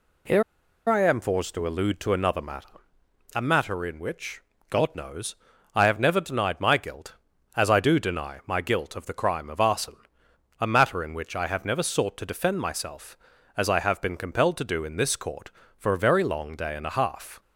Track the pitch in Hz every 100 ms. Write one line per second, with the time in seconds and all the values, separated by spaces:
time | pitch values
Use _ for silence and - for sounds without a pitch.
0 | _ _ - 190 220 _ _ _ - 220
1 | 185 127 104 92 87 - 85 82 101 98
2 | 107 92 92 85 73 69 - - _ _
3 | _ _ _ 123 123 160 - 92 87 78
4 | 95 - - - _ _ _ 107 156 -
5 | 69 76 110 - _ _ _ 107 104 104
6 | 131 185 165 127 98 87 98 139 - 69
7 | - - _ _ _ - 104 104 120 160
8 | 98 85 71 67 - 90 90 104 73 -
9 | - - 104 85 73 78 110 - - -
10 | _ _ _ _ _ _ 110 117 135 92
11 | 78 80 80 92 85 95 95 123 - -
12 | 101 - 92 - - 98 87 76 80 71
13 | - - _ _ _ - 98 92 101 95
14 | 92 85 92 107 160 - 127 82 78 80
15 | 139 - - 71 - _ - _ 104 92
16 | 113 180 160 76 76 78 78 76 78 131
17 | 120 - - - _